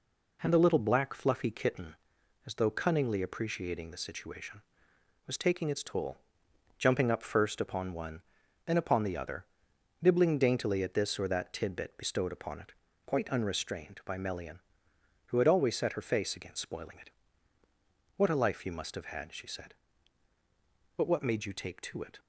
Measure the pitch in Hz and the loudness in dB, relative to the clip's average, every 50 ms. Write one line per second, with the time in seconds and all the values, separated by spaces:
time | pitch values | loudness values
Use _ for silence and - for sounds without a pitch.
0 | _ _ _ _ _ _ _ _ - 165 165 160 170 175 170 139 104 104 113 131 | _ _ _ _ _ _ _ _ 2 4 8 8 8 8 8 6 6 6 4 4
1 | 135 - - - - 135 127 - - 117 104 - - 123 - - 87 80 78 _ | 4 0 -8 0 2 2 2 2 -2 -4 -4 0 -2 -2 -2 -2 -12 -12 -14 _
2 | _ _ _ _ _ _ _ _ _ - - - 117 110 - - - 175 165 151 | _ _ _ _ _ _ _ _ _ -14 0 2 2 2 2 2 0 2 2 2
3 | 139 120 107 98 92 90 - - 117 107 - - 95 87 87 82 82 82 82 - | 2 2 0 0 -2 -4 -2 -4 -4 -4 -4 -6 -4 -4 -4 -4 -6 -10 -10 -10
4 | - - - - - - - - - - - 104 _ _ _ _ _ _ _ _ | -10 -10 -10 -12 -12 -12 -12 -12 -12 -14 -16 -18 _ _ _ _ _ _ _ _
5 | _ _ _ _ _ - - - - 180 175 - 165 151 143 - - - - 92 | _ _ _ _ _ -8 -8 0 0 0 0 2 -2 -2 -2 -4 -6 -4 -2 -2
6 | 76 69 65 - _ _ _ _ _ _ _ _ _ _ _ _ - 131 127 131 | -2 -2 -8 -12 _ _ _ _ _ _ _ _ _ _ _ _ 4 4 4 4
7 | 131 117 117 - - - - 113 107 104 - - 104 - - 92 92 92 87 82 | 4 2 2 0 -2 0 2 2 2 2 0 -6 -6 -4 -2 -4 -4 -4 -6 -6
8 | 82 80 80 80 _ _ _ _ _ _ _ _ _ - 165 175 165 - 127 113 | -8 -8 -10 -12 _ _ _ _ _ _ _ _ _ 0 0 0 2 2 2 2
9 | 107 101 87 73 65 62 67 - - _ _ _ _ _ _ _ _ _ _ _ | 2 0 -2 -2 -4 -4 -8 -10 -10 _ _ _ _ _ _ _ _ _ _ _
10 | - 180 175 175 180 170 156 135 131 123 127 120 - 107 98 95 95 90 _ 107 | 4 4 6 6 4 4 4 4 4 4 4 2 0 0 0 0 0 0 _ 0
11 | 104 - - - 98 92 92 90 90 - - - 117 98 92 87 82 - _ - | 0 0 0 -2 0 0 0 0 -2 -4 -4 -4 -4 -4 -2 -6 -8 -8 _ -10
12 | - - - 107 92 87 85 - - - 78 80 90 - - _ _ _ _ _ | -10 -4 -2 -2 -2 -2 -4 -8 -8 -10 -10 -10 -14 -18 -20 _ _ _ _ _
13 | _ - - 135 110 - 139 123 110 101 90 - - - 101 82 76 - 98 - | _ -2 -2 -2 0 0 -2 0 0 0 -2 -4 -4 -4 -6 -8 -8 -14 -18 -16
14 | - - 95 92 95 95 90 87 85 80 78 90 _ _ _ _ _ _ _ _ | -10 -8 -6 -4 -4 -4 -4 -4 -8 -10 -14 -16 _ _ _ _ _ _ _ _
15 | _ _ _ _ _ _ - 123 123 147 180 185 147 120 - - - 110 - 110 | _ _ _ _ _ _ 2 4 6 6 6 6 4 2 0 0 -4 -4 -4 -6
16 | - - - 110 95 - - 92 - - - - - _ - 82 80 76 - - | -4 0 0 0 0 -2 -8 -10 -12 -12 -12 -12 -10 _ -10 -10 -10 -12 -14 -18
17 | - - _ _ _ _ _ _ _ _ _ _ _ _ _ _ _ _ _ _ | -20 -20 _ _ _ _ _ _ _ _ _ _ _ _ _ _ _ _ _ _
18 | _ _ _ - 202 180 160 139 123 104 92 - - 95 85 82 78 - - 92 | _ _ _ 0 2 2 4 2 2 2 0 -2 -8 -8 -8 -6 -10 -8 -10 -10
19 | 80 - - 76 71 78 - - - - - - - - - _ _ _ _ _ | -10 -8 -10 -10 -10 -10 -14 -14 -12 -12 -12 -12 -12 -18 -20 _ _ _ _ _
20 | _ _ _ _ _ _ _ _ _ _ _ _ _ _ _ _ _ _ _ - | _ _ _ _ _ _ _ _ _ _ _ _ _ _ _ _ _ _ _ -4
21 | 160 151 175 143 - 120 113 110 - 104 95 - - 92 85 - - - - 110 | 0 0 0 0 2 -2 -2 -2 -4 -8 -8 -8 -8 -8 -10 -10 -14 -10 -8 -8
22 | - - - - _ | -10 -10 -12 -20 _